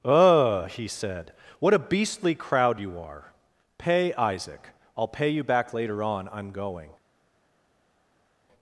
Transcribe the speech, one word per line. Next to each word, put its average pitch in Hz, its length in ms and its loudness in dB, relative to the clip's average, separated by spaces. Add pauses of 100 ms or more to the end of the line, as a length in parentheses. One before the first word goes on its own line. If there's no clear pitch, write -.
"Ugh!" 135 640 6
he 107 200 -10
said, 92 440 -8 (280)
"what 196 160 4
a 190 40 2
beastly 180 540 -2
crowd 123 480 2
you 95 220 -10
are! 76 320 -16 (460)
Pay, 175 340 0
Isaac, 95 560 -4 (260)
I'll 113 140 -2
pay 151 220 -2
you 151 120 -2
back 120 300 0
later 110 300 -4
on; 98 280 -4
I'm 101 200 -10
going." 92 400 -10 (1700)